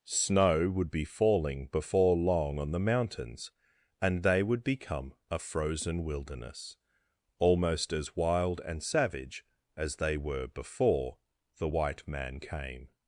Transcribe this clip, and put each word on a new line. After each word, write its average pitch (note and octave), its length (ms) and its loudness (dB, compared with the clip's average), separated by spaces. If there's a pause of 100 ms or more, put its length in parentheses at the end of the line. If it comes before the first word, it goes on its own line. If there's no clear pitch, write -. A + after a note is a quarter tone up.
Snow F#2+ 680 4
would F#2 180 0
be D#2 160 -2
falling D2+ 600 0
before F#2 480 4
long E2+ 420 2
on D2 140 -4
the E2+ 80 -2
mountains, G#2 720 -2 (500)
and F#2 220 2
they F#2+ 180 6
would A#2 220 0
become D#2 500 -4 (160)
a E2 80 -2
frozen D#2+ 680 -2
wilderness, C#2+ 720 -8 (600)
almost F2 560 4
as D#2 220 -4
wild F2 460 2
and E2 200 -6
savage D2 640 -2 (320)
as D#2 200 -4
they D#2 200 0
were C#2+ 300 -4
before C#2 680 0 (400)
the D#2+ 120 -2
white D2+ 400 -2
man C2+ 320 -8
came. B1+ 500 -10 (180)